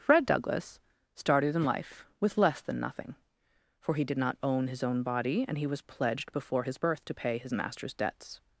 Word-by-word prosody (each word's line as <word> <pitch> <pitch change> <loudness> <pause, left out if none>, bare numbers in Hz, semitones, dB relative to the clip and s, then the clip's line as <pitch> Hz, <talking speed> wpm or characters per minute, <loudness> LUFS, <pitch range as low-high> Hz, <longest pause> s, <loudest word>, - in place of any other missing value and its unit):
Fred 295 +2 +8
Douglass - - 0 0.3
started 145 0 +3
in 165 - +3
life 140 - -2
with 210 -1 +2
less 190 -8 +5
than 60 - -5
nothing, - - -6 0.7
for 160 - -1
he 150 -1 +1
did 140 0 -3
not 130 -1 +1
own 130 -1 +1
his 130 -1 -7
own 125 -1 +1
body, 125 - +1
and 150 - -3
he 145 - 0
was 145 0 -4
pledged 120 -4 -2
before 130 -3 -1
his 130 0 -5
birth 165 -2 0
to - - -5
pay 120 -2 -2
his 125 +2 -8
master's - - -4
debts. - - -5
135 Hz, 200 wpm, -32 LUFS, 125-155 Hz, 0.7 s, Fred